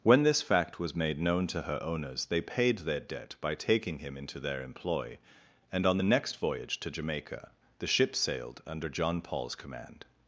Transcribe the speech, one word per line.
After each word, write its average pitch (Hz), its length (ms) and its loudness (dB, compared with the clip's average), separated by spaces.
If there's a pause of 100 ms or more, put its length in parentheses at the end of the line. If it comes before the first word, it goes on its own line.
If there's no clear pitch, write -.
When 127 200 10
this 147 180 4
fact - 380 2
was 82 160 -2
made 78 240 0
known 87 280 4
to 82 140 -4
her 73 220 -4
owners 76 420 -4
they 85 160 0
paid 120 380 0
their 76 200 -2
debt 62 400 -10
by 78 140 -2
taking 101 460 0
him 69 180 -8
into 69 220 -10
their 67 240 -4
employ, 65 560 -4 (520)
and 92 140 0
on 92 140 6
the 95 60 2
next 117 340 2
voyage 65 440 -4
to 80 100 -6
Jamaica 76 580 -6 (300)
the 87 80 -6
ship - 280 2
sailed 62 500 -4
under 80 240 -6
John 82 320 0
Paul's 65 340 -6
command. - 500 -14 (220)